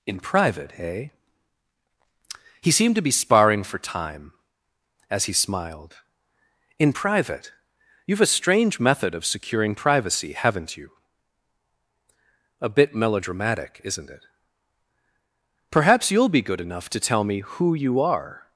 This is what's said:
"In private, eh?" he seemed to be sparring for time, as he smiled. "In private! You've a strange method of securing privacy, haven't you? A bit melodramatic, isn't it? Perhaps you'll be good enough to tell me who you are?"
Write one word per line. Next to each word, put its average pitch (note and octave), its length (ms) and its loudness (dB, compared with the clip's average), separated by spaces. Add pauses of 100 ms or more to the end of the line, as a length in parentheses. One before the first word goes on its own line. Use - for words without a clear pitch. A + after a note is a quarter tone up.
"In G2 140 -8
private, G#2+ 600 0
eh?" F2+ 300 -6 (1500)
he - 100 2
seemed A3+ 240 4
to A3 60 0
be C#3+ 100 0
sparring G#2+ 520 4
for - 160 -10
time, D#2 540 -8 (760)
as G2+ 160 -2
he G2+ 80 -6
smiled. E2 640 -4 (840)
"In D3+ 140 4
private! G3 600 -4 (540)
You've G3+ 140 -2
a A3 60 6
strange G3+ 540 0
method A#2+ 340 2
of E2 120 -8
securing G#2+ 480 -2
privacy, G#2 600 -2
haven't G2 440 -2
you? D2 160 -20 (1700)
A A#2+ 80 -4
bit C#3+ 260 2
melodramatic, G#2 880 -2
isn't F2 260 -10
it? - 160 -20 (1400)
Perhaps F#3+ 400 4
you'll A3+ 180 4
be C#3+ 140 2
good F#2+ 180 -4
enough F2 300 -10
to A2 100 -4
tell G#2+ 240 0
me G2+ 160 -2
who E3+ 340 -2
you C3 260 0
are?" C#3 440 -4 (100)